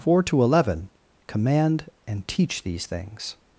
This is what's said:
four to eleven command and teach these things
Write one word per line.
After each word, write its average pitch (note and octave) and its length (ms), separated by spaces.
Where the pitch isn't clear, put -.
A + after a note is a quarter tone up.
four F3 220
to D3+ 180
eleven A#2 480
command D3+ 640
and G2+ 200
teach - 360
these F2 240
things F#2 500